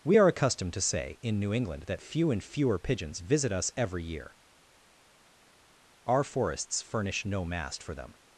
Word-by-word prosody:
We 190 +10 +8
are 200 -4 +11
accustomed 120 - +2
to - - -4
say 90 - 0
in 110 -3 -1
New 100 0 -1
England 120 +2 -2
that - - -4
few 165 +1 +1
and 100 -9 0
fewer 135 +3 +1
pigeons 90 - -3
visit 130 - +2
us 90 -2 +1
every 90 -2 -2
year. 80 -4 -10 1.7
Our - - +4
forests - - -1
furnish 100 -4 -2
no 100 -3 -2
mast 85 0 -5
for - - -8
them. - - -14
100 Hz, 170 wpm, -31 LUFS, 90-135 Hz, 1.7 s, are